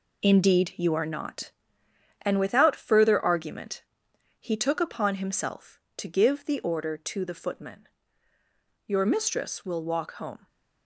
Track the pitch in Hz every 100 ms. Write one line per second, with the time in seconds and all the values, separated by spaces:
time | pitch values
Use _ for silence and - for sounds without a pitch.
0 | _ _ 202 196 190 180 185 - 175 156
1 | 160 151 - - - _ _ _ _ _
2 | _ _ 202 196 196 247 311 - - 214
3 | 214 214 180 170 170 - - - _ _
4 | _ _ _ _ - 220 269 311 339 -
5 | 202 190 190 - 143 - - _ _ -
6 | 170 190 226 285 - 285 - 165 156 156
7 | - 202 180 170 185 - 143 92 _ _
8 | _ _ _ _ _ _ _ _ - 196
9 | 196 427 - - - - 185 170 160 165
10 | 156 - 151 - _ _ _ _